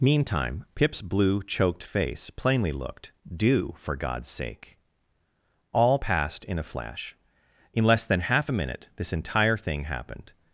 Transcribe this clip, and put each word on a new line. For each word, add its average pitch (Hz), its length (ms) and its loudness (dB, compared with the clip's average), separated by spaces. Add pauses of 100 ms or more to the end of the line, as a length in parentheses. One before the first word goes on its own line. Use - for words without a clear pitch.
Meantime 104 680 2
Pip's 156 300 0
blue, 95 400 2
choked - 400 0
face - 480 -4
plainly 127 400 0
looked, 67 400 -10 (200)
Do, 104 460 0
for - 180 -6
God's 62 360 -6
sake! - 480 -8 (960)
All 123 240 4
passed 80 480 -2
in 87 160 -2
a 78 40 -4
flash. - 520 -10 (580)
In 113 100 2
less 113 220 6
than 92 140 2
half 135 320 0
a - 20 -2
minute, 80 460 -2
this - 160 -4
entire 107 440 2
thing 73 280 -4
happened. 62 480 -10 (200)